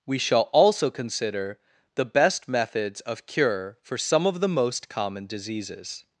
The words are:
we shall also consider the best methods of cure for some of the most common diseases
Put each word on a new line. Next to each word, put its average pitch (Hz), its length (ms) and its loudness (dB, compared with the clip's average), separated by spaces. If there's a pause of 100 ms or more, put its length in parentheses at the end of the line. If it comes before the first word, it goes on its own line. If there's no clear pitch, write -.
we 135 120 -2
shall 120 340 2
also 170 380 6
consider 104 680 -6 (360)
the 135 100 0
best 147 420 2
methods 113 540 -2
of - 240 -10
cure 104 560 -2
for - 160 -8
some 160 280 0
of 185 140 0
the 196 100 0
most 127 400 -2
common 98 380 -6
diseases 101 800 -10 (160)